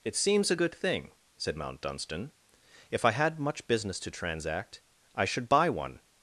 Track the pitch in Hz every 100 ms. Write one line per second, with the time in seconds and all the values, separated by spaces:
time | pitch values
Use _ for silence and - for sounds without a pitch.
0 | 117 - 202 208 196 175 170 - 190 110
1 | 67 _ _ _ - 78 69 65 69 69
2 | - 78 135 _ _ _ _ - - 113
3 | 117 110 156 160 143 - - 113 104 90
4 | - - 87 80 78 82 - - _ _
5 | _ - 98 - 120 143 170 92 67 64
6 | _ _